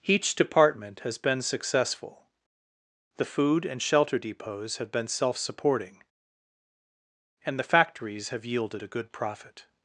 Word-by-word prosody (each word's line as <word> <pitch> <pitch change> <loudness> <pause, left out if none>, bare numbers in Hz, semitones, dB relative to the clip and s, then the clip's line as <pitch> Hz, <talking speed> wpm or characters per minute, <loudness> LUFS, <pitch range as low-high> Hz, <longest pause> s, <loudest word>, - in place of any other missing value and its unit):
Each 200 +1 +4
department 110 -11 +4
has 115 -1 -5
been 130 0 +1
successful. - - -1 0.9
The - - 0
food 150 +5 +2
and 130 -6 -6
shelter 150 +4 +4
depots 110 -1 -7
have - - -8
been 115 -1 -2
self 125 +1 0
supporting, 120 -10 -1 1.4
and 135 - -4
the 130 - -4
factories 115 -12 +3
have 120 -2 -7
yielded 120 -4 -3
a 105 - -13
good 115 -1 -6
profit. 105 -2 -8
120 Hz, 135 wpm, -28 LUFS, 110-145 Hz, 1.4 s, Each